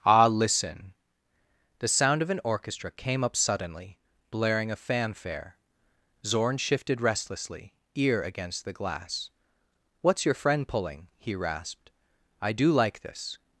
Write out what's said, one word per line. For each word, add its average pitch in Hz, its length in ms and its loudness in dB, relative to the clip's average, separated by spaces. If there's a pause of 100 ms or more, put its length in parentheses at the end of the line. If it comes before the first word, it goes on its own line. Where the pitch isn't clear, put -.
Ah 113 240 8
listen...." 107 640 0 (840)
The 120 80 -4
sound 143 340 4
of 160 80 0
an 190 140 -2
orchestra - 480 -4
came 131 320 -2
up 120 120 -2
suddenly, 92 640 -2 (320)
blaring 110 420 0
a 107 40 -4
fanfare. 110 840 -4 (680)
Zorn 117 320 2
shifted 131 440 -2
restlessly, - 720 -4 (220)
ear 135 280 2
against 90 420 -8
the 98 80 -8
glass. - 560 -8 (720)
"What's 185 240 2
your 147 80 2
friend 143 340 0
pulling?" 85 400 -6 (100)
he - 180 -6
rasped. 85 560 -8 (500)
"I 107 120 -2
do 131 180 4
like 120 300 2
this." - 360 -12 (240)